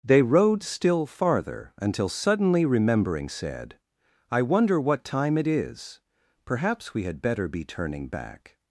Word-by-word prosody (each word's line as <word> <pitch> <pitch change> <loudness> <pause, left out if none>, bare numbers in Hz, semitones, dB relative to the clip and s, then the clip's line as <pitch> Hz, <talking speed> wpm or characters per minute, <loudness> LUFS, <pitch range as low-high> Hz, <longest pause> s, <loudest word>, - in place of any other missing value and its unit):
They 135 +1 +7
rode 195 - +4
still 175 -5 +1
farther, 130 - -2
until 100 -1 -2
suddenly 190 - +2
remembering, 110 - +1
said: - - -9 0.5
"I 120 +1 +2
wonder 190 - +3
what 145 +1 0
time 145 +3 -1
it 155 0 -1
is. 155 -2 -4 0.4
Perhaps 200 - -3
we 110 - -3
had 85 -3 -8
better 115 -6 -1
be 85 -1 -7
turning 75 -5 -7
back. - - -12
135 Hz, 145 wpm, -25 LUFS, -, 0.5 s, They